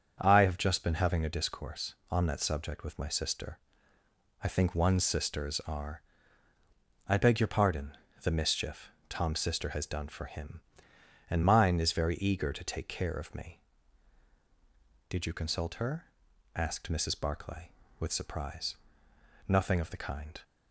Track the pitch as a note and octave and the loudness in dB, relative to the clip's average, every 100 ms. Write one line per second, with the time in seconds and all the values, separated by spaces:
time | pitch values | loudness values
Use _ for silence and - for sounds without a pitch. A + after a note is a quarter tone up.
0 | _ - F#2+ G#2 G2 F2 F#2+ - F2 E2 | _ 0 6 8 8 4 0 0 0 2
1 | F2+ E2+ D#2 D#2+ - - B1+ - - - | 2 2 0 -2 -6 -8 -10 -10 -12 -12
2 | _ F2 E2+ C#2+ - D2+ D2+ D2 - - | _ 0 0 0 -2 -2 -4 -8 -8 -8
3 | D2 - - - - E2+ _ _ _ _ | -6 -4 -4 -6 -8 -12 _ _ _ _
4 | _ _ _ _ - - F2+ E2+ F2+ F#2+ | _ _ _ _ -2 2 2 4 4 4
5 | - E2+ - D2+ C#2+ - - D2+ D2 D#2 | 2 -2 -2 -6 -6 -6 -6 -6 -6 -10
6 | _ _ _ _ _ _ _ _ _ _ | _ _ _ _ _ _ _ _ _ _
7 | - G2+ A#2+ A2+ A2 - G2+ D#2 C#2 - | 0 6 6 6 2 4 4 2 -6 -14
8 | _ _ - E2 D#2 - D2 - - _ | _ _ 0 2 0 -2 -4 -10 -18 _
9 | _ - E2+ D#2+ E2+ D2+ D2 D#2 D2 D2+ | _ -2 -2 0 -2 -4 -4 -4 -4 -6
10 | D2 - D2+ - D2+ E2+ _ - - - | -8 -10 -10 -8 -12 -14 _ -20 -20 -20
11 | - - - F2 F2+ A2 F#2+ E2+ E2 - | -20 -20 -2 2 6 8 6 4 2 2
12 | E2 E2+ G2 F#2+ C#2+ C#2 - - - - | 0 2 0 2 -2 -4 -8 -8 -10 -6
13 | F2 D#2 - - E2+ - _ _ _ _ | -4 -4 -8 -12 -12 -18 _ _ _ _
14 | _ _ _ _ _ _ _ _ _ _ | _ _ _ _ _ _ _ _ _ _
15 | _ F2+ E2+ - D#2+ - E2 - A#2+ D#3+ | _ -4 -4 -4 -4 -2 -4 -4 -6 -6
16 | - _ _ _ _ - E2 - - D#2+ | -12 _ _ _ _ -6 -4 -6 -4 -4
17 | - - D2 D2 - E2 E2 - - - | -2 -4 -4 -4 -8 -12 -14 -20 -20 -8
18 | E2 - - E2 C#2+ D#2 - - - _ | -4 -4 -6 -6 -8 -8 -10 -10 -20 _
19 | _ - - - - F#2+ - F2+ D#2+ - | _ -20 -20 -16 2 2 4 0 0 -8
20 | - C#2+ D2+ - - _ _ | -8 -8 -8 -14 -20 _ _